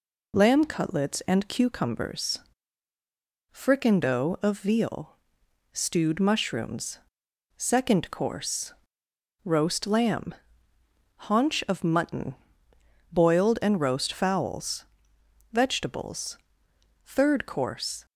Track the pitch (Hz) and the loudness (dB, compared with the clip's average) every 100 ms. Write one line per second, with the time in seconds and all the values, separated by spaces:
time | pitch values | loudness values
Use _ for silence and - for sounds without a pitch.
0 | _ _ _ 202 214 277 311 - - 165 | _ _ _ 4 6 6 2 -2 -2 -2
1 | 139 - - 190 - - 247 - 123 - | -2 -4 0 0 0 0 0 0 -4 -2
2 | - - - - _ _ _ _ _ _ | -6 -6 -6 -6 _ _ _ _ _ _
3 | _ _ _ _ _ - - 269 247 196 | _ _ _ _ _ -6 2 2 4 4
4 | 131 123 147 196 208 202 196 226 175 - | 2 0 0 0 -2 0 -2 0 -2 -6
5 | 151 _ _ _ _ _ _ - - 175 | -12 _ _ _ _ _ _ -8 -2 0
6 | 160 160 196 214 - 123 113 117 - - | 0 2 2 2 -2 -4 -6 -8 -10 -12
7 | _ _ _ _ _ _ - 247 262 190 | _ _ _ _ _ _ 0 0 4 2
8 | - - 135 - - - - - _ _ | 2 -6 -6 -4 -6 -8 -8 -16 _ _
9 | _ _ _ _ 185 160 160 - 202 220 | _ _ _ _ 0 2 2 -2 0 2
10 | 233 160 - - _ _ _ _ _ _ | 2 -2 -6 -14 _ _ _ _ _ _
11 | _ _ - 214 294 - - 180 170 165 | _ _ 0 2 2 -2 -4 -2 0 0
12 | 160 - - - _ _ _ _ _ _ | -2 -6 -8 -12 _ _ _ _ _ _
13 | _ 170 170 170 208 233 208 202 139 127 | _ 4 6 6 4 2 2 2 2 0
14 | - - 190 190 117 - - - - _ | -4 -2 -2 0 -2 -6 -8 -10 -12 _
15 | _ _ _ _ _ 233 262 - 139 - | _ _ _ _ _ 0 0 0 -4 -8
16 | - - - - _ _ _ _ _ _ | -8 -10 -10 -14 _ _ _ _ _ _
17 | - - 285 285 - - 120 - - - | -6 2 2 2 -2 -4 -4 -4 -10 -10
18 | _ | _